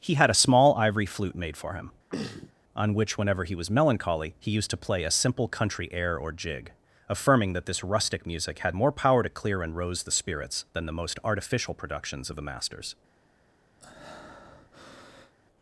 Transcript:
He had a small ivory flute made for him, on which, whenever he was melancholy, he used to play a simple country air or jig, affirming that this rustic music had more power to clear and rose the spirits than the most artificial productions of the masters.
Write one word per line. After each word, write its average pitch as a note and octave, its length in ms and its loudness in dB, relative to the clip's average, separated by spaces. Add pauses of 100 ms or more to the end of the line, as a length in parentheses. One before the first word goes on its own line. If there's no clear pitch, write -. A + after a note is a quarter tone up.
He E3+ 120 2
had C#3 160 8
a - 120 6
small C3+ 340 10
ivory G#2+ 280 4
flute F#2+ 300 -4
made E2 200 -6
for D#2 180 -8
him, - 180 -10 (840)
on G#2 200 2
which, G#2+ 240 0
whenever G2 240 2
he F2+ 100 -4
was E2+ 160 -6
melancholy, G2+ 720 2
he - 100 -6
used G#2 220 0
to - 140 -4
play F#2 180 0
a D#2+ 80 -2
simple B2 360 0
country G2 440 -4
air F2 260 -2
or D#2 140 -6
jig, D2+ 400 -8 (360)
affirming G#2 460 4
that F2 140 -4
this F2+ 160 -4
rustic G2 420 -2
music E2 340 -6
had F2 140 -2
more A#2 220 2
power C3 320 4
to - 40 -2
clear G2 320 -4
and D#2+ 140 -4
rose F2 300 -4
the E2+ 60 -8
spirits - 600 -4
than E2 140 -4
the D#2+ 60 -6
most E2 320 -6
artificial G#2+ 500 -2
productions C#2+ 560 -8
of C#2+ 80 -10
the D2 80 -10
masters. - 540 -10 (2750)